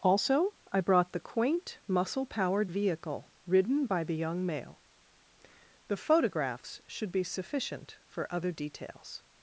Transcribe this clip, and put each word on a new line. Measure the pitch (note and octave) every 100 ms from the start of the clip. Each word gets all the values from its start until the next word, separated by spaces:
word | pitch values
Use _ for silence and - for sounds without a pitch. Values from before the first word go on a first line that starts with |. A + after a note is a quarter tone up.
Also, | F#3 G3+ - C4+ F#4+ - -
I | G3
brought | F3+ F#3 F3
the | -
quaint | - - A#3+ E4+ - - -
muscle | F#3 F#3+ C4+
powered | C4 A3 F#3 G3 G3
vehicle | F3 G3+ D#3+ D#3+ B2+ - _ -
ridden | F#3 G3 C#4+ C4+
by | F3+
the | E3
young | D#3+ D#3+ F3 F#3
male. | D3+ - D3 _ _ _ _ _ _ - - - _ -
The | G3+
photographs | - E4 A#3+ D#3+ C3 A#2+ - - -
should | - G3+
be | F#3
sufficient | F3+ - F3+ C#4+ - D3 - - _
for | - D3+
other | F3 F3+
details." | D#3+ D3 - - - - - _ _